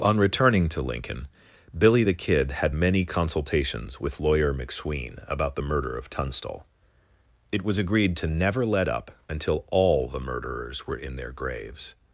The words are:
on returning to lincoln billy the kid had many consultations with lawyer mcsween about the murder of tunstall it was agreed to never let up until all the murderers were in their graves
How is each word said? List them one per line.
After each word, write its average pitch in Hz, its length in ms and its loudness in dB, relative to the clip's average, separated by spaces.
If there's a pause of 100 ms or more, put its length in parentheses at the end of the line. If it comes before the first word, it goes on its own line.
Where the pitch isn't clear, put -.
on 107 160 4
returning 101 520 4
to 76 120 -2
lincoln 60 460 -6 (500)
billy 113 260 8
the 101 120 4
kid 73 380 2
had 71 220 -2
many 90 320 2
consultations 76 960 -2
with - 200 -6
lawyer 76 340 2
mcsween 65 760 -4
about 73 280 -2
the 73 80 -2
murder 71 340 -2
of - 140 -10
tunstall - 580 -6 (840)
it 101 100 0
was 98 140 0
agreed 101 400 2
to - 100 -2
never 95 380 0
let 101 240 2
up 58 200 -4 (200)
until 78 420 -2
all 82 380 4
the 67 100 -6
murderers 62 680 -6
were 135 120 -6
in 67 180 -10
their 64 160 -10
graves 60 640 -8 (180)